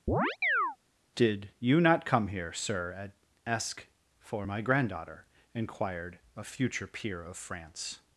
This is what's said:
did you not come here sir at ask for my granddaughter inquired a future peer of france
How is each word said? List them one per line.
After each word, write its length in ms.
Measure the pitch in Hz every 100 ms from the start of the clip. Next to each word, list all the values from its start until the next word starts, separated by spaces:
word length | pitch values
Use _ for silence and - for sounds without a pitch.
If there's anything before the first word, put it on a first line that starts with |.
| - 453 - - - 1077 1077 831 _ _ _
did 360 | - 117 104 101 _
you 180 | 123 151
not 260 | 170 165
come 220 | - 123 98
here 240 | 98 85
sir 420 | - - 98 87 90
at 140 | 101 _ _ _ -
ask 400 | 117 - - - _ _ _
for 260 | - 107
my 160 | 98 101
granddaughter 640 | 107 135 120 87 82 80 - _ _
inquired 640 | 117 107 - 101 87 87 90 _
a 80 | -
future 440 | - - 120 - 95
peer 340 | - 110 87
of 160 | 85 95
france 640 | - 92 82 - - - _